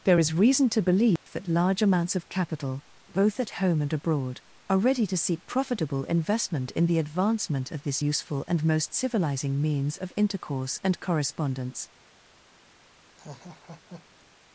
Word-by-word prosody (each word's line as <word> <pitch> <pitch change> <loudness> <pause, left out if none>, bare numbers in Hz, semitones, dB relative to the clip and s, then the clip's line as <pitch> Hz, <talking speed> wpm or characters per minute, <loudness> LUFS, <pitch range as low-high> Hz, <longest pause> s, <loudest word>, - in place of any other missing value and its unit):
There 180 -3 +6
is 160 -1 +3
reason 250 - +5
to 220 - +2
believe 185 +1 +2
that 190 - -8
large 180 +4 +2
amounts 185 -2 +3
of 175 - -5
capital, 145 -7 -4 0.3
both 200 +3 +2
at 245 -6 -4
home 175 -5 +2
and 145 - -3
abroad, 145 -4 -2 0.3
are 190 - +4
ready 245 +2 +2
to 190 0 -3
seek 170 0 +1
profitable 195 - -2
investment 170 - -1
in 170 - +1
the 170 -1 +2
advancement 160 - -1
of 150 -3 -8
this 145 -1 -2
useful 145 -1 -1
and 170 -3 0
most 155 -1 +1
civilizing 145 - 0
means 150 -1 -1
of 185 -1 -8
intercourse 155 -11 -1
and 185 -2 +1
correspondence. 140 -6 -2
170 Hz, 145 wpm, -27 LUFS, 145-195 Hz, 0.3 s, There